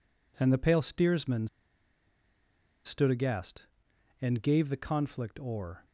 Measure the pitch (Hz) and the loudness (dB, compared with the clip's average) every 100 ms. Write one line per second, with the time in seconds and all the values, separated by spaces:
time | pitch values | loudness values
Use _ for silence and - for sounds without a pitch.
0 | _ _ _ - 131 127 160 165 - - | _ _ _ 0 2 4 4 4 2 2
1 | 175 170 - 117 110 _ _ _ _ _ | 2 2 0 -2 -2 _ _ _ _ _
2 | _ _ _ _ _ _ _ _ - - | _ _ _ _ _ _ _ _ -14 0
3 | 139 123 131 104 - - _ _ _ _ | 2 2 -2 -2 -8 -16 _ _ _ _
4 | _ _ 127 120 143 156 147 135 - 151 | _ _ -2 -2 2 2 0 -6 -2 -2
5 | 143 - 113 - 131 113 87 85 _ | -2 -6 -8 -8 -8 -6 -8 -12 _